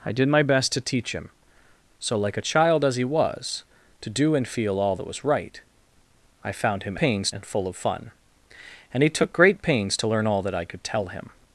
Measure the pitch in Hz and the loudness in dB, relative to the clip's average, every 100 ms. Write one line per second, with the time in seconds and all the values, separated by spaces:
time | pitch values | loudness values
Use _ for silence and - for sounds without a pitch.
0 | 107 113 135 151 143 135 127 - - 123 | -4 0 4 4 4 2 2 -2 -2 -4
1 | - 85 85 _ _ _ _ _ _ _ | -4 -10 -10 _ _ _ _ _ _ _
2 | - 113 101 101 - 156 165 156 139 123 | -2 0 0 -2 0 4 4 4 2 2
3 | 127 156 - - - - _ _ _ _ | 0 2 0 -2 -10 -10 _ _ _ _
4 | - 107 151 151 120 - 104 95 98 92 | -8 0 2 2 0 -2 0 2 0 0
5 | - - 135 135 87 - _ _ _ _ | -6 -6 0 0 -2 -16 _ _ _ _
6 | _ _ _ _ 101 - 120 98 107 90 | _ _ _ _ -10 0 0 0 -6 0
7 | 156 101 98 104 - 107 92 - 110 90 | 0 0 -2 -6 -4 -4 -4 -2 -4 -4
8 | 117 _ _ _ _ - - - - 123 | -10 _ _ _ _ -20 -20 -20 -8 0
9 | 151 - 160 - 185 208 - 131 98 - | 2 2 -2 4 4 4 0 0 0 -2
10 | 113 110 107 101 95 90 87 82 - 113 | 0 0 2 0 -2 -4 -6 -10 -6 -4
11 | 92 95 - _ _ | -4 -10 -14 _ _